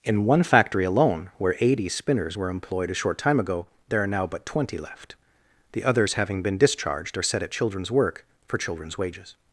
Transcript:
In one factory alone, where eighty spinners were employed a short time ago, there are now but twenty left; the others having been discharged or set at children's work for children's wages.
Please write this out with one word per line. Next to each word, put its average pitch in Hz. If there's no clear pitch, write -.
In 104
one 143
factory 107
alone, 92
where 92
eighty 120
spinners 92
were 95
employed 90
a 92
short 87
time 143
ago, 90
there 110
are 101
now 98
but 87
twenty -
left; -
the 113
others 117
having 98
been 98
discharged 80
or 92
set 95
at 80
children's 98
work 120
for 123
children's 80
wages. 95